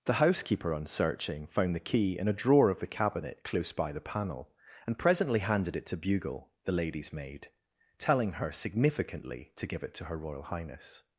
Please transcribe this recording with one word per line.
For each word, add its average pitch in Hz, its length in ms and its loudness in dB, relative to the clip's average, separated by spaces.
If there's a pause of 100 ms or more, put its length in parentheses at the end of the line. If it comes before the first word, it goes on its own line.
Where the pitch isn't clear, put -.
The - 80 2
housekeeper 113 600 2
on 78 140 -4
searching 78 580 0
found 90 300 0
the 85 40 -4
key 98 380 0
in 101 100 -2
a 104 60 2
drawer 127 360 6
of 95 100 0
the - 80 -4
cabinet 87 560 -2
close - 280 -2
by 76 200 -2
the 73 100 -6
panel, 87 480 -6 (360)
and 117 120 -2
presently 170 420 4
handed 95 360 0
it 76 120 -4
to 87 100 -4
Bugle, 87 540 -2 (120)
the 92 80 0
lady's 82 400 -2
maid, 71 380 -10 (480)
telling 117 360 2
her - 160 -4
significantly 82 1040 -2
to - 100 -2
give 85 180 -6
it 67 120 -10
to 85 100 -6
her 82 120 -6
Royal 76 260 -8
Highness. 82 600 -8 (160)